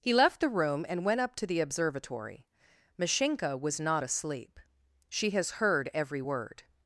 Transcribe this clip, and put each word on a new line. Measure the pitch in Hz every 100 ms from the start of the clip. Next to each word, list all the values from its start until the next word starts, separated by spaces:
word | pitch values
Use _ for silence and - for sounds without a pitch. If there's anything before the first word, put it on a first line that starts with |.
He | 247
left | 240 311 -
the | 311
room | 202 156 143 165
and | 175
went | 190 233
up | 247
to | -
the | 190 170
observatory. | 147 151 165 139 - 120 107 98 _ _ _ _ _ -
Mashinka | 175 - 277 302 156 135
was | 147 143
not | 156 160
asleep. | 131 - 156 139 - - _ _ _ _ _
She | - 214
has | 196 175
heard | - 214 160 135
every | 156 143 143
word. | 135 135 110 - _ _